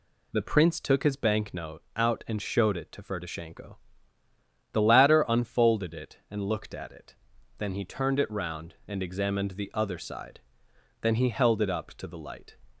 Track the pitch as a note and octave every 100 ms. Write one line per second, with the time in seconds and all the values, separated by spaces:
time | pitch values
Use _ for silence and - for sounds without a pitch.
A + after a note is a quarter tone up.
0 | _ _ _ G#2+ - D3 E3 - - C#3
1 | D3 C3 A2+ G#2 G2+ F2+ D#2+ D#2+ _ -
2 | A#2 A2+ - G#2+ - - G#2+ F2 D#2+ -
3 | - F#2 F2 - D#2+ E2 - A2 - -
4 | _ _ _ _ _ _ _ A2+ G#2+ A#2+
5 | C#3+ D#3 - A#2+ A#2+ - A#2 A2 F2+ D#2+
6 | D2+ - _ G#2 G2 G#2+ - D2+ C2+ -
7 | - - _ - - - G#2 F#2+ F#2+ -
8 | C3+ C3+ C3+ G#2 F2 D#2 E2+ - - G2
9 | F#2 F#2 G2+ G2+ G2 F#2+ G2+ G#2+ G#2 F2
10 | - A#1 G#1+ - _ _ _ _ _ _
11 | A2+ A2+ B2+ G#2+ B2 G#2+ G2 E2+ - -
12 | F2 E2 C#2+ A#1+ - - - -